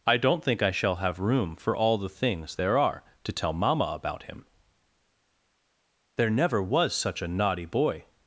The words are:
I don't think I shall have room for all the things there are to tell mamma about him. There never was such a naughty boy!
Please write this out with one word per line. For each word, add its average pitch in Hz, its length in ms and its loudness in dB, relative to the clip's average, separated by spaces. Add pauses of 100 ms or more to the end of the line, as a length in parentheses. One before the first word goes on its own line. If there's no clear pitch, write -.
I 117 120 4
don't 131 260 2
think 123 180 2
I 98 100 4
shall 92 260 0
have 90 220 -2
room 98 360 0
for - 200 -2
all 113 220 2
the 98 120 -4
things 92 460 -4
there 98 240 0
are 139 260 0 (200)
to - 80 -4
tell 80 220 -2
mamma 101 400 0
about 76 300 -6
him. - 220 -14 (1700)
There 113 140 2
never 123 320 2
was 131 320 0
such - 280 -4
a 87 60 -4
naughty 90 380 0
boy! 107 400 -2 (200)